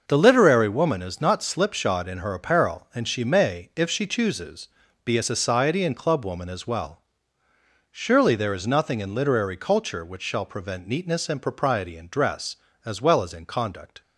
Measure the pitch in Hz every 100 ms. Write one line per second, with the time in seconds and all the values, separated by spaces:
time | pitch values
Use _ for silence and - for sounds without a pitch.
0 | - 143 208 254 180 120 107 110 170 98
1 | 92 - 156 214 - - 196 - 107 90
2 | 90 92 98 92 - 170 107 82 _ 123
3 | 117 - 117 190 143 87 - - 165 -
4 | 208 - 226 - 76 76 - _ _ _
5 | - 117 - 113 - 120 143 180 175 123
6 | - 160 101 90 90 92 - 113 78 80
7 | _ _ _ _ _ _ _ _ _ -
8 | - 262 240 110 104 95 101 143 - 120
9 | 98 107 143 120 98 90 - 214 220 90
10 | 82 92 - 113 95 104 95 92 90 135
11 | 180 165 - 139 135 - 139 113 87 82
12 | 87 135 127 76 - - _ _ 117 98
13 | 139 156 87 85 80 - 113 85 78 -
14 | _